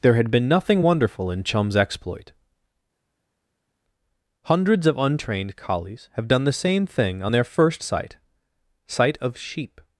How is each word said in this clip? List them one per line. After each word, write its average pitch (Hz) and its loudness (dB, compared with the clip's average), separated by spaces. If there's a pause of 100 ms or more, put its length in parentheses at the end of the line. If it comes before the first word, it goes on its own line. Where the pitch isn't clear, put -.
There 120 6
had 117 2
been 120 2
nothing 185 2
wonderful 131 0
in 92 -6
Chum's 104 0
exploit. - -2 (2250)
Hundreds 180 2
of 147 4
untrained 123 -2
collies 95 -6
have 113 -8
done 131 2
the 139 0
same 190 -2
thing 95 -4
on 98 -2
their 120 2
first - 0
sight - -8 (680)
sight 120 0
of 123 -6
sheep. - -12 (180)